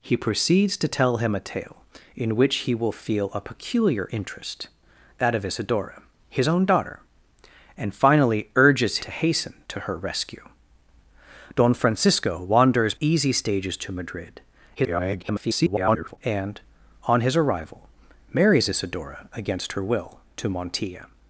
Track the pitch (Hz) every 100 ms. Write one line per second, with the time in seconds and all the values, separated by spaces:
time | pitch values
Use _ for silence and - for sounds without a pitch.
0 | - 117 - 101 - 180 202 - 135 -
1 | 127 117 113 101 - - - - _ -
2 | - - 113 110 139 - - 113 113 -
3 | - 107 101 104 - - - 240 220 107
4 | - 113 95 - - - - _ _ _
5 | _ _ 120 113 95 - 104 113 90 -
6 | _ _ _ - 131 175 190 185 - -
7 | _ _ _ _ - - - - 104 -
8 | 135 151 127 107 - 127 139 127 110 -
9 | - - 165 160 - - - 101 - 90
10 | 92 - - - - _ _ _ _ _
11 | _ _ - - - - 120 120 120 107
12 | 202 - 104 82 90 110 131 120 110 -
13 | 151 160 135 117 117 98 95 87 - 90
14 | 85 87 85 - _ _ - - 131 87
15 | 92 98 - 104 120 - 87 98 95 113
16 | - - 123 104 98 101 - _ _ _
17 | - 120 123 156 143 90 78 - - _
18 | _ - _ 135 202 160 104 95 90 90
19 | 71 - - - 104 92 - - 98 113
20 | - - _ - 110 90 90 - 98 87
21 | - _